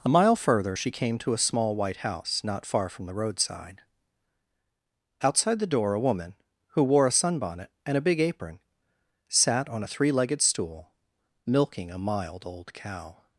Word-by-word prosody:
A 125 - +1
mile 185 - +6
further 100 - 0
she 130 - -3
came 115 -2 -3
to 120 - -3
a 115 - -2
small 110 -3 +2
white 100 -3 -4
house - - -4
not - - -6
far - - -2
from 95 - -13
the 90 - -11
roadside. 110 -2 -3 1.4
Outside 220 +12 +3
the 215 - -2
door 100 - 0
a 105 - -2
woman 95 -9 -2 0.3
who 155 - +1
wore 140 0 +5
a - - +1
sunbonnet 120 - 0 0.2
and 140 0 0
a 140 - 0
big 175 -3 +2
apron 95 - -3 0.7
sat 125 +4 +4
on 110 -2 -6
a 100 - -7
three 145 +1 0
legged 135 +2 0
stool, 80 - +1 0.6
milking 125 - 0
a 90 - -11
mild 95 -3 -6
old 90 0 -14
cow. - - -13
115 Hz, 175 wpm, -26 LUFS, 95-140 Hz, 1.4 s, mile